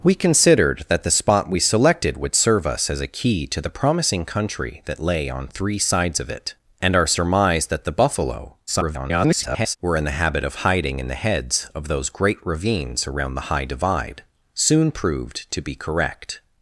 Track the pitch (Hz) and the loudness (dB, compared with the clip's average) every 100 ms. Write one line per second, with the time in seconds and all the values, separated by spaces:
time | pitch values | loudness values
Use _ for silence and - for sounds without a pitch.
0 | 170 190 180 160 170 139 73 64 - 85 | 4 4 4 6 6 6 6 0 -2 0
1 | - - - 101 - 90 - 110 147 170 | 2 2 4 2 2 0 2 4 4 4
2 | 80 65 71 - 117 107 76 60 - 71 | -2 -2 -2 2 4 2 0 -2 -4 -4
3 | 69 - 123 95 67 - 80 - 139 170 | -4 -2 0 0 -2 -4 -6 0 0 2
4 | 160 92 80 101 107 - 62 - - - | 0 -2 -2 -4 -4 -4 -8 -8 -10 -4
5 | 82 85 69 65 67 - 98 104 - 92 | -2 0 -2 -6 -8 -4 -4 -2 0 2
6 | 87 78 - - - - _ _ 92 92 | 0 -2 -6 -8 -10 -14 _ _ 2 4
7 | 80 - 87 95 98 82 - 78 - 76 | 2 0 2 4 4 2 0 -4 -4 2
8 | 139 - 69 57 - _ - - 80 76 | 2 2 -4 -4 -12 _ -4 -2 -2 -4
9 | 67 85 143 165 - - 113 - 87 80 | -2 2 2 2 -2 -2 -4 -2 -2 0
10 | 73 69 82 73 69 - 98 92 71 67 | 0 0 0 0 -4 -2 0 2 0 -4
11 | 65 65 110 82 62 - - 78 73 73 | -6 -4 0 -2 -2 -4 -4 -10 -4 -4
12 | 69 - 98 107 90 80 104 104 65 58 | -4 0 0 0 -4 -2 -2 -2 -2 -6
13 | - 69 67 67 - 73 65 67 92 87 | -4 -4 -4 -6 -4 -4 -4 -2 -2 -2
14 | - - _ _ _ - - 156 160 - | -4 -14 _ _ _ -2 2 4 2 0
15 | 92 69 60 - - - 71 65 - 80 | -2 -2 -6 -12 -8 -8 -6 -8 -4 0
16 | 71 - - - _ _ | -2 -4 -16 -16 _ _